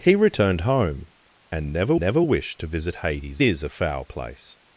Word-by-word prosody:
He 180 +2 +7
returned 105 - +4
home, 95 - 0 0.4
and 75 -2 -5
never 90 - +2
never 165 -1 +2
wished 170 -6 +1
to 85 - -6
visit 85 +2 -5
Hades 70 -3 -5
is - - +4
a - - -4
foul - - -4
place. 65 +2 -8
85 Hz, 175 wpm, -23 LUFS, -, 0.4 s, He